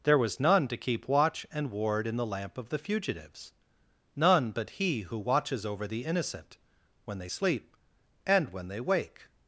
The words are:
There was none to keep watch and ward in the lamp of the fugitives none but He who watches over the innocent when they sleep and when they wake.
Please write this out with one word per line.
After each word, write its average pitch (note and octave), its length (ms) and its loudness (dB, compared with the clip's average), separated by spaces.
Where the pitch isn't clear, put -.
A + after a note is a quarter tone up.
There D3+ 140 6
was A#2 220 2
none D#3 280 4
to A#2 100 -4
keep A#2 300 -4
watch C#3+ 440 2
and D3 200 -4
ward G#2+ 360 0
in A2+ 80 -2
the A#2+ 100 -2
lamp G2 320 -6
of A#2+ 120 -10
the - 100 -4
fugitives A2+ 720 -6
none D3+ 360 4
but G#2 200 -4
He E3+ 300 -2
who G2 160 -6
watches B2 480 0
over G#2 220 -4
the A2+ 180 -6
innocent D#3+ 520 -4
when G2+ 120 -6
they F#2 120 -8
sleep D#3 500 -2
and F3+ 260 2
when F#2 180 -8
they G2+ 120 -6
wake. D#3+ 480 -2